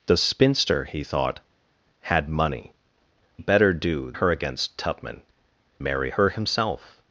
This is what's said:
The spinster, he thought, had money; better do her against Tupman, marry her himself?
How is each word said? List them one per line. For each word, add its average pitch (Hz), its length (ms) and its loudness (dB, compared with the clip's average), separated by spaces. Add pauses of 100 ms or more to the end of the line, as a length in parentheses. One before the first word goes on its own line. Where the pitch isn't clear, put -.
The 90 100 6
spinster, 131 680 2
he 76 180 -8
thought, 65 360 -2 (600)
had 78 280 0
money; 78 460 -2 (600)
better 101 380 4
do 73 400 -2
her 90 180 0
against 73 460 -4
Tupman, - 440 -6 (600)
marry 67 280 -2
her 98 200 4
himself? 107 680 -4 (140)